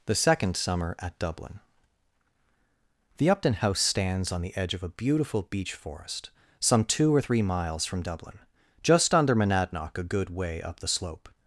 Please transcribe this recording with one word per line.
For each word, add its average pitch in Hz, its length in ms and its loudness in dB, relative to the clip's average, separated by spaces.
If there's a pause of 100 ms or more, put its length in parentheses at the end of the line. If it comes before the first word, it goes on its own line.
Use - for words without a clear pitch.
THE 107 80 2
SECOND 131 420 2
SUMMER 87 400 -2
AT - 220 -10
DUBLIN 87 400 -6 (1600)
The 151 120 4
Upton 185 240 2
House 101 260 0
stands 92 520 0
on 90 100 -4
the 92 160 -8
edge 95 160 -2
of 92 80 -6
a 90 80 -6
beautiful 131 600 -2
beech 98 240 -4
forest - 560 -12 (280)
some - 280 4
two - 280 4
or 143 60 6
three 120 240 2
miles 87 440 -2
from 90 180 -4
Dublin, - 340 -10 (460)
just 165 280 4
under 147 220 4
Monadnock 95 640 2
a 92 60 -4
good 92 260 -2
way 87 320 -6
up 85 200 -10
the - 60 -6
slope. - 420 -6 (160)